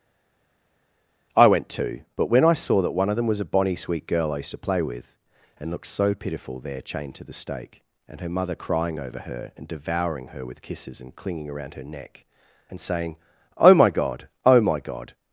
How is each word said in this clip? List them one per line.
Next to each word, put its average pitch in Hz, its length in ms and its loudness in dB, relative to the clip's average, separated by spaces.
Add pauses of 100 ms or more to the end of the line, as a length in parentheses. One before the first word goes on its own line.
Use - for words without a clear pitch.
(1300)
I 117 120 10
went, 92 220 4
too; 60 320 -4 (160)
but 87 80 2
when 120 180 4
I 165 100 4
saw 107 280 2
that 85 100 0
one 92 180 0
of 104 60 0
them 117 120 -2
was 107 120 0
a 101 60 -4
bonny, 95 320 0
sweet 82 280 -4
girl 82 280 0
I 71 40 -4
used 71 140 -8
to - 60 -10
play 95 240 -2
with, 64 340 -8 (440)
and 78 120 -6
looked - 160 -8
so 101 260 0
pitiful 80 460 -8
there 67 220 -8
chained 73 340 -8
to - 80 -12
the 65 100 -12
stake, - 500 -8 (240)
and - 120 -16
her 87 100 -6
mother 90 260 -2
crying 82 440 -2
over 64 200 -8
her 60 360 -10
and - 120 -12
devouring 80 600 -4
her 67 160 -10
with 62 160 -12
kisses - 380 -10
and 64 160 -16
clinging 80 340 -6
around 71 260 -8
her 67 100 -10
neck, 71 420 -14 (440)
and 90 100 -10
saying, 85 360 -4 (420)
"Oh, 190 160 10
my 131 160 8
God! 67 380 -4 (160)
Oh, 127 160 8
my 85 200 0
God!" 60 320 -10 (200)